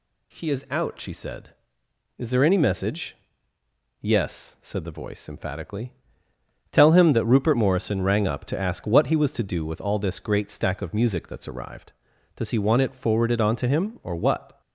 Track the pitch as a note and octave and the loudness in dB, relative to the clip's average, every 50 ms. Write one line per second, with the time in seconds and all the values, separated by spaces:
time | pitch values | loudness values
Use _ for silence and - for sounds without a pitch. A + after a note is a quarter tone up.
0 | _ _ _ _ _ _ _ - E3+ D#3 C#3+ C3 - - - D#3+ E3 - - - | _ _ _ _ _ _ _ -8 -4 -2 -2 -4 -4 -6 -4 -4 -4 -4 -6 -8
1 | - G2 E2 - - D#2 A#1+ G#1+ G1+ - _ _ _ _ _ _ _ _ _ _ | -10 -10 -10 -8 -8 -10 -10 -10 -14 -20 _ _ _ _ _ _ _ _ _ _
2 | _ _ _ - B2+ A#2 B2+ B2 C3+ D#3+ G3 F#3+ D3 G#2 F#2+ - F#2+ G#2 D3 E3+ | _ _ _ -10 -6 -2 0 2 4 4 4 4 2 2 2 0 -4 -6 -6 -6
3 | - - - _ _ _ _ _ _ _ _ _ _ _ _ _ _ _ _ _ | -12 -14 -16 _ _ _ _ _ _ _ _ _ _ _ _ _ _ _ _ _
4 | - G#2+ A2 G2 D#2 - - - - - - _ - - - F#2+ D#2+ E2 D2+ D#2+ | -2 0 2 2 0 -2 -6 -12 -14 -14 -18 _ -16 -8 -6 -6 -6 -6 -10 -10
5 | C2+ G1+ - - - - D2 - - D2+ C2+ D#2 D#2+ - - G2 A#2+ B2+ _ _ | -10 -10 -10 -12 -12 -12 -12 -10 -8 -8 -8 -8 -10 -10 -8 -10 -10 -10 _ _
6 | _ _ _ _ _ _ _ _ _ _ _ _ _ _ - - D3 D#3 D#3+ F3+ | _ _ _ _ _ _ _ _ _ _ _ _ _ _ 4 6 6 8 8 8
7 | F3 E3 B2+ A2+ F#2+ A2+ B2 C#3+ - E3 C#3 A#2+ A2 G2 F#2 F2+ - - G#2 F#2+ | 6 6 6 4 4 6 4 4 4 2 2 4 4 2 2 2 0 -2 -2 0
8 | F#2+ F#2+ G2+ G#2+ G#2 E2+ D2 - - - - - F#2+ F#2 F2 - - A2 A2 C#3 | 2 2 2 2 2 0 -2 -4 -6 -8 -6 -2 -2 -2 -4 -4 -2 4 4 4
9 | - C3+ D#3+ D3+ D3+ C#3 - - A2 F#2+ F#2 E2 D#2 D#2 D#2+ - - G2+ G#2 G#2 | 4 4 0 0 0 0 0 -4 -4 -2 -2 -4 -2 -4 -6 -4 -2 -2 -2 0
10 | G#2 F#2+ - - _ - G#2 G2+ G#2 - - - - F#2+ F#2 - G2 E2+ - G#2+ | -2 -2 -4 -4 _ 0 0 0 0 -4 -6 -2 -2 -2 -2 -2 -6 -4 -2 0
11 | A#2+ A#2 G2+ E2 - - - - - - B1 B1 - - A1+ - - - _ _ | 0 0 0 -4 -6 -8 -12 -12 -10 -10 -10 -10 -10 -10 -12 -18 -18 -20 _ _
12 | _ _ _ _ _ _ _ - A#2 - - A2 G2 G#2 A2+ B2+ C3+ B2+ - - | _ _ _ _ _ _ _ -8 -6 -2 -2 0 2 2 2 2 2 0 -4 -4
13 | - A#2+ A2 A2+ A#2 A2+ A#2+ A2 A2 G#2+ A2+ - C3 B2 C#3 D#3+ F#3+ G#3+ A#3+ - | -2 0 2 2 2 0 0 0 2 0 0 0 0 0 0 0 -2 -4 -8 -12
14 | _ F#2+ F2 E2+ F#2+ C3+ - - - - - _ _ _ | _ -6 -6 -2 0 0 -2 -2 -6 -18 -20 _ _ _